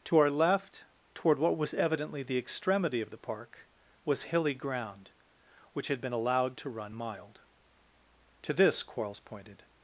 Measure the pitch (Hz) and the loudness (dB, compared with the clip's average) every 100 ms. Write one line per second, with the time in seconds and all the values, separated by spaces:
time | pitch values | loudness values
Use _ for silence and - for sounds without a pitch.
0 | - 165 147 143 165 190 - - - _ | 4 4 4 4 2 2 -2 -20 -20 _
1 | _ - 165 139 165 165 151 - 160 151 | _ 0 2 4 2 2 -2 0 0 0
2 | 151 147 135 127 120 - - 196 170 123 | -4 -8 -2 -2 -2 -2 0 2 2 -2
3 | 107 110 - 110 117 - - _ _ _ | -4 -8 -8 -8 -10 -20 -20 _ _ _
4 | - 135 - 170 156 131 139 127 110 98 | -2 -2 0 0 0 -2 -4 -4 -6 -12
5 | 95 _ _ _ _ - - 147 135 131 | -20 _ _ _ _ -20 -8 -8 -2 -2
6 | 123 120 120 127 127 127 143 110 104 110 | 0 0 2 2 2 -4 -8 -8 -8 -8
7 | 117 104 101 - _ _ _ _ _ _ | -8 -8 -14 -20 _ _ _ _ _ _
8 | _ _ _ _ - 143 185 - - - | _ _ _ _ -4 4 4 4 -4 -6
9 | 104 101 - 104 98 101 - _ | -6 -8 -14 -16 -16 -20 -20 _